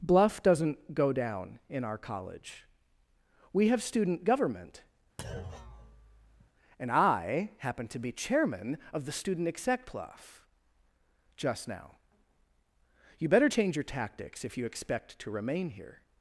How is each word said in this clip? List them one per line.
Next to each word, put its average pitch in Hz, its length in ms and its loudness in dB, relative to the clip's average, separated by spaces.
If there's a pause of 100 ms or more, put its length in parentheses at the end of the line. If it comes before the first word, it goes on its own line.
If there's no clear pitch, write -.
Bluff 180 400 6
doesn't 160 540 2
go 139 180 4
down 110 460 -4 (100)
in 131 140 -4
our 110 140 -4
college. 92 680 -10 (880)
We 214 140 6
have 233 160 4
student 185 400 0
government, 202 600 0 (2000)
and 127 120 -6
I 143 680 2
happen 120 300 -4
to 135 100 -8
be 120 140 -4
chairman 156 640 0 (160)
of 151 120 -4
the 151 60 -6
student 170 360 -2
exec. 254 440 -2
bluff - 540 -14 (920)
just 123 300 -4
now. 90 280 -12 (1200)
You 160 100 -2
better 247 200 8
change 202 300 2
your 143 60 -2
tactics - 640 -8
if - 120 -8
you 123 80 -2
expect - 540 -6
to - 120 -10
remain 135 400 -2
here. 98 300 -16 (200)